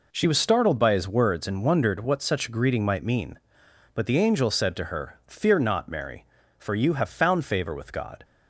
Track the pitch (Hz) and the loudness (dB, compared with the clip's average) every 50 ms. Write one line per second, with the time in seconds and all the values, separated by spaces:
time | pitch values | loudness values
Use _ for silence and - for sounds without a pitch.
0 | _ _ - - - 170 147 - - - 220 240 240 208 147 113 117 113 104 95 | _ _ -4 0 2 2 2 2 2 4 4 4 6 4 4 4 4 4 4 2
1 | 85 98 95 120 120 104 90 80 - 98 98 95 104 139 175 170 123 107 95 87 | 0 0 0 2 2 2 2 0 -4 -6 -4 -2 0 2 2 4 2 2 0 0
2 | 113 127 143 139 - - 156 135 - - 113 113 123 131 123 113 104 101 98 92 | -2 -4 -4 -2 -2 -4 -4 -4 -4 -6 -2 0 0 0 2 2 0 0 0 -2
3 | - 110 123 117 82 64 - - _ _ _ _ _ _ _ _ _ _ _ 127 | -2 -2 -2 -2 -4 -6 -12 -18 _ _ _ _ _ _ _ _ _ _ _ -6
4 | 107 120 120 156 208 226 220 151 131 110 - - 117 92 87 - 87 - 85 78 | -2 0 0 2 2 2 2 2 0 0 0 0 -2 -2 -2 -6 -8 -6 -6 -8
5 | 69 - - _ _ _ - - - 214 208 175 127 107 98 87 - - 80 76 | -8 -10 -14 _ _ _ -10 0 2 4 4 4 4 0 0 -2 -4 -6 -10 -10
6 | 69 67 60 50 _ _ _ _ _ _ _ _ - - 104 107 120 165 160 135 | -8 -10 -14 -16 _ _ _ _ _ _ _ _ -6 -4 -2 0 0 0 0 0
7 | 123 - - - 165 175 185 175 139 - 107 92 87 85 78 71 - - - - | -4 -4 0 0 2 2 2 0 -2 -2 -2 -2 -2 -4 -6 -8 -10 -8 -8 -8
8 | - - - - - _ _ _ _ | -8 -8 -14 -18 -20 _ _ _ _